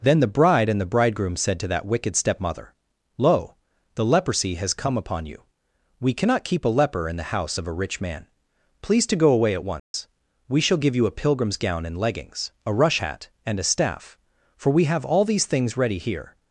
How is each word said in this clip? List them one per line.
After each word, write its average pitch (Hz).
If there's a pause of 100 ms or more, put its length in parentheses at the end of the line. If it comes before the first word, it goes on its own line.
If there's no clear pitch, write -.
Then 147
the 131
bride 139
and 104
the 92
bridegroom 107
said 90
to 101
that 87
wicked 101
stepmother: 87 (460)
"Lo! 131 (420)
the 113
leprosy 120
has 92
come 135
upon 85
you! 73 (580)
"We 123
cannot 240
keep -
a 120
leper 110
in 85
the 82
house 82
of 85
a 85
rich 92
man. 85 (520)
Please 220
to 202
go 156
away 113
at 90
once! - (400)
"We 135
shall 180
give 143
you 120
a 98
pilgrim's 127
gown 85
and 82
leggings, 95 (120)
a 110
rush 147
hat, 73 (180)
and 107
a 90
staff; - (360)
for -
we 160
have 151
all 170
these 208
things 127
ready 113
here." 85 (140)